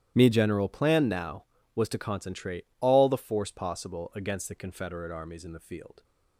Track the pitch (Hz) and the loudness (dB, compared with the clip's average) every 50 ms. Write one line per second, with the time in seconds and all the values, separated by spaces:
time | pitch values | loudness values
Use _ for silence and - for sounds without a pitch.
0 | _ _ _ 120 127 123 107 113 107 107 104 101 101 92 - - 143 151 160 160 | _ _ _ 6 6 8 8 4 4 4 2 0 -2 -2 -2 0 2 2 4 4
1 | 147 113 92 90 87 80 76 - _ _ _ _ _ _ _ 113 110 - - 104 | 4 2 0 -4 -6 -8 -10 -12 _ _ _ _ _ _ _ -2 -2 -2 -2 -8
2 | - - 101 92 - 95 92 - - 98 90 87 - _ _ _ 123 127 131 135 | -4 -6 -6 -6 -6 -10 -12 -8 -8 -8 -8 -8 -12 _ _ _ 2 6 6 6
3 | 135 135 131 123 - - 110 107 101 - _ - 95 90 82 - - 92 87 85 | 6 6 2 -2 -2 -2 -2 -2 -2 -4 _ -6 -6 -6 -6 -6 -8 -10 -10 -10
4 | 85 - _ 107 98 104 101 95 - - 101 _ - 92 - - 95 87 87 85 | -10 -10 _ -8 -6 -6 -6 -6 -8 -12 -12 _ -12 -12 -10 -10 -10 -8 -8 -10
5 | 85 82 85 80 80 82 85 85 87 85 82 82 - - 92 80 - - - - | -8 -8 -10 -10 -10 -12 -12 -14 -12 -14 -14 -14 -14 -14 -14 -14 -14 -16 -20 -20
6 | _ _ _ _ _ _ _ | _ _ _ _ _ _ _